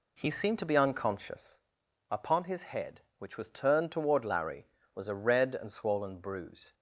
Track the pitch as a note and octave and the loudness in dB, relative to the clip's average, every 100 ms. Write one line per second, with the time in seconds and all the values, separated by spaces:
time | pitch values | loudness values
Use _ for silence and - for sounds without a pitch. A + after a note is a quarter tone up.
0 | _ _ D3+ - G3+ A3+ E3 D3 C#3 C3 | _ _ -4 0 0 0 4 6 4 2
1 | A2+ G2 - - - - _ _ _ _ | -2 -2 -8 -14 -14 -20 _ _ _ _
2 | _ A2 - E3 F3+ F3+ - A#2+ D2 - | _ -6 0 0 0 -8 -6 -6 -6 -12
3 | _ _ G2 - G#2+ - C#3 D3+ E3 E3 | _ _ -12 -10 -10 0 4 4 2 -2
4 | D3 C#3+ A2 F2+ D#2+ C#2+ - _ _ - | 2 2 2 0 0 -6 -14 _ _ -10
5 | G2 G2+ A2 B2 C3 B2+ A2 - G#2+ G#2 | -6 0 4 4 4 0 -8 -4 0 0
6 | G2+ F#2 G2 F#2+ E2 D#2+ - _ | -2 -8 -6 -8 -8 -16 -20 _